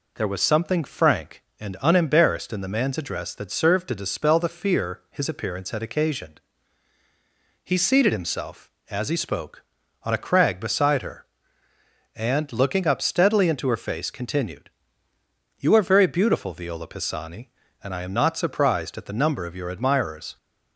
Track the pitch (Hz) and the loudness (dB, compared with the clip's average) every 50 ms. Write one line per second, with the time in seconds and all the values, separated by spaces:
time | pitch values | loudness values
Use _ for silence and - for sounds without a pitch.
0 | _ _ _ - 110 98 98 95 - - 151 160 170 - 185 175 147 - - - | _ _ _ -2 -2 -2 0 -2 2 2 2 2 2 2 -2 -2 -2 -6 0 4
1 | 165 151 117 87 78 - - - _ _ _ _ 107 104 92 - 131 151 185 180 | 4 4 4 4 -2 -12 -18 -20 _ _ _ _ -8 -8 -6 0 2 4 4 4
2 | 170 139 143 160 165 110 85 78 - - 113 98 95 95 101 110 127 139 131 - | 4 4 4 4 4 4 2 -2 -4 -6 -6 -6 -4 -4 -2 -2 -2 -2 -2 -4
3 | 143 - 98 87 90 - - - 107 95 - - - 165 180 185 175 - 113 92 | -6 -4 -6 -6 -6 -6 -8 -10 -8 -8 -4 0 2 2 2 2 0 -4 -6 -4
4 | 98 - - - - 151 160 165 170 160 - - - 202 185 123 92 87 90 - | -4 -8 -6 -2 2 2 4 4 2 -2 -6 -4 -2 0 2 2 0 -2 -6 -10
5 | _ _ _ - 139 - 143 - - 95 87 92 92 - - 107 113 113 - 151 | _ _ _ -6 -6 -6 -6 -6 -6 -6 -6 -6 -8 -6 -6 -6 -6 -4 -2 -2
6 | 156 160 147 - - 78 76 - _ _ _ _ _ _ _ _ _ _ _ _ | 0 0 -2 -6 -10 -14 -18 -20 _ _ _ _ _ _ _ _ _ _ _ _
7 | _ _ _ _ _ _ _ _ _ _ _ _ _ - 180 180 - - 262 277 | _ _ _ _ _ _ _ _ _ _ _ _ _ -2 0 0 2 4 4 4
8 | 254 202 120 95 87 - - 95 76 82 90 - - _ _ _ _ _ 107 101 | 4 4 2 0 -4 -4 -6 -6 -6 -8 -12 -16 -20 _ _ _ _ _ -4 -4
9 | 107 117 165 160 - - - 90 80 76 - - _ _ _ _ _ _ _ _ | -2 -2 -2 -4 -2 -4 -4 -4 -4 -8 -14 -20 _ _ _ _ _ _ _ _
10 | _ 113 110 - - - - 185 165 113 92 92 107 104 - - 147 147 147 127 | _ -2 -2 -2 -2 0 2 4 4 2 0 -4 -6 -6 -2 0 2 2 2 0
11 | 101 80 64 - _ _ _ _ _ _ _ _ _ _ _ _ _ _ _ _ | -2 -6 -12 -12 _ _ _ _ _ _ _ _ _ _ _ _ _ _ _ _
12 | _ _ _ 113 110 117 131 151 156 - - 113 139 139 - 190 180 165 135 - | _ _ _ -4 -2 0 0 -2 -2 -4 0 2 2 2 2 0 0 0 0 0
13 | - - - - 180 208 220 208 185 170 151 131 - 131 117 - - - 85 82 | -2 -2 2 4 4 4 4 4 2 2 0 0 0 0 0 0 -2 -6 -4 -4
14 | 85 - - - - - - 147 123 92 73 - _ - _ _ _ _ _ _ | -6 -10 -8 -8 -8 -2 0 -2 -2 -2 -6 -12 _ -20 _ _ _ _ _ _
15 | _ _ _ _ _ _ _ _ _ _ _ _ - 151 208 220 185 - 190 202 | _ _ _ _ _ _ _ _ _ _ _ _ 2 4 4 4 6 6 6 6
16 | 196 160 127 170 202 226 165 - - 92 82 82 87 85 85 82 82 - - 95 | 6 4 4 2 2 2 2 0 -2 -8 -6 -6 -6 -6 -4 -6 -8 -10 -8 -8
17 | - - - 78 80 80 85 101 131 _ _ _ _ _ _ _ - 101 92 90 | -6 -6 -6 -6 -8 -8 -10 -12 -14 _ _ _ _ _ _ _ -10 -8 -6 -6
18 | 90 92 98 113 135 160 160 - - 147 - - 143 131 101 87 82 - - 104 | -4 -2 0 2 2 2 0 -2 -4 -4 0 2 2 2 2 2 -2 -6 -10 -10
19 | - - 101 113 139 160 143 98 87 85 82 92 90 87 90 92 120 131 143 135 | -10 -6 -2 0 0 0 0 -2 -6 -6 -6 -6 -6 -6 -6 -2 0 0 0 0
20 | 104 80 78 78 - - - _ _ _ _ _ _ _ _ | 0 -4 -6 -10 -14 -16 -16 _ _ _ _ _ _ _ _